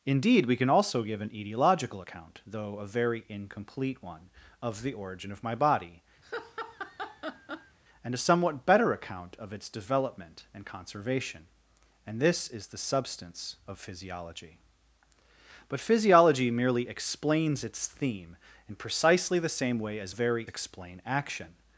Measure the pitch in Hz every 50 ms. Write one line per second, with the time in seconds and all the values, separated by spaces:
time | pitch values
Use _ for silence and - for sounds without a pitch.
0 | _ 135 139 139 135 226 254 240 151 117 123 117 131 131 147 190 208 - - 123
1 | 110 104 110 101 107 104 - 107 104 101 107 117 139 175 190 175 127 - - 98
2 | 87 - - 85 80 80 - - _ 101 101 110 107 101 104 104 104 101 101 120
3 | 120 120 117 113 107 - 107 104 101 98 - 107 101 - - 139 135 135 131 -
4 | - 90 82 80 87 90 _ - - - _ _ - 120 104 104 117 139 123 104
5 | 98 95 95 90 - 98 101 - - 117 117 117 147 151 139 104 90 85 85 85
6 | _ _ _ _ _ - - 466 - - _ - 453 - - - - - - -
7 | - - - - - 311 - - - - 302 320 - _ _ _ _ _ _ _
8 | - 120 123 120 - - 170 175 175 175 151 127 _ - 190 220 240 160 107 95
9 | - - 98 90 87 87 - - 110 95 107 98 - - - 113 98 95 135 135
10 | 135 120 - - 87 80 80 - - _ - 101 101 - - 92 92 - - 104
11 | 101 123 131 131 127 - - 82 80 _ _ _ _ _ _ _ _ _ _ _
12 | _ 107 110 113 139 170 175 - - - 127 107 95 - - - - - 139 135
13 | 123 - - - - 87 85 - - - - _ _ - 98 - - - 92 87
14 | 95 92 90 90 87 85 82 - 87 82 85 87 _ _ _ _ _ _ _ _
15 | _ _ _ _ _ _ _ _ - - - - - _ 139 131 - - 226 233
16 | 214 208 180 170 170 165 147 127 127 120 117 120 123 127 123 120 123 113 - -
17 | - - - - - 147 151 160 160 156 147 120 - - - - - - - -
18 | 147 131 110 95 87 82 85 - _ - - - _ - 104 - - 113 - -
19 | - 160 180 180 180 - 180 175 165 156 - - 135 123 120 113 107 107 107 107
20 | 98 92 92 110 120 120 120 117 113 110 - - - - - - 90 90 90 92
21 | _ 113 131 143 143 - - - 90 82 85 _ _ _ _